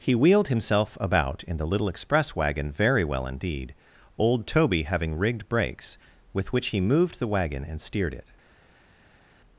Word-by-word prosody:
He 130 - +3
wheeled 185 - +6
himself 110 -4 +1
about - - 0
in 85 - -6
the 80 -1 -4
little 100 +4 0
express 145 - +1
wagon 75 -2 -1
very 70 - +3
well 65 0 -3
indeed, 65 -1 -7 0.4
old 115 0 +2
Toby 155 - +3
having 80 -1 -2
rigged 110 +5 -1
brakes 115 -2 -2 0.3
with 95 0 -4
which 125 -1 0
he 100 - -1
moved 155 - +2
the 125 - -2
wagon 85 -10 -2
and 80 +1 -9
steered 85 - -3
it. - - -18
100 Hz, 165 wpm, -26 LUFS, 80-120 Hz, 0.4 s, wheeled